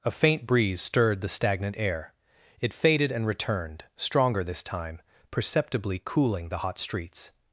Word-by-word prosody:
A - - -1
faint 155 -6 +2
breeze 110 -7 +3
stirred 110 -5 +3
the 105 - -4
stagnant 100 +1 +2
air. 95 -7 -4 0.5
It - - -3
faded 150 -3 +3
and 115 -3 -3
returned, 95 -7 -4
stronger 125 -9 +2
this 90 0 -1
time, 80 -3 -7 0.3
perceptibly 95 -2 0
cooling 105 - -1
the - - -6
hot - - -4
streets. 85 +1 -1
100 Hz, 150 wpm, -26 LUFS, 90-125 Hz, 0.5 s, breeze